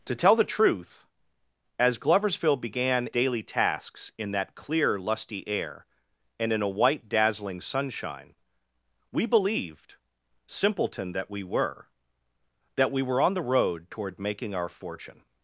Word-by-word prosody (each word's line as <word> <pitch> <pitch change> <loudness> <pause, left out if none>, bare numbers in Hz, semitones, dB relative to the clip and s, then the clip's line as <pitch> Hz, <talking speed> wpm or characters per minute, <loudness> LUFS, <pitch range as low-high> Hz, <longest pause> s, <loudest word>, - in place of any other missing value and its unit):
To 125 - -3
tell 185 - +7
the 225 - +5
truth, 105 - +1 0.7
as 125 -1 +3
Gloversville 165 -3 +3
began 125 +2 0
daily 120 -2 +1
tasks - - -2
in 105 -2 -5
that 100 -1 -2
clear 155 -10 0
lusty 110 0 -4
air 105 - -4 0.5
and 115 0 0
in 110 -1 +1
a 100 - +1
white 110 +4 +2
dazzling 105 -4 +1
sunshine, 135 +2 -5 0.8
we 230 - 0
believed, 190 - 0 0.5
simpleton 195 - -1
that 95 +2 -4
we 100 -1 -6
were, 90 - -2 0.9
that 130 +1 +3
we 135 0 +1
were 130 0 0
on 190 - +4
the 185 - -1
road 90 - 0
toward 100 -3 -7
making 105 +1 -4
our 85 -1 -2
fortune. - - -13
115 Hz, 140 wpm, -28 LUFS, 100-140 Hz, 0.9 s, tell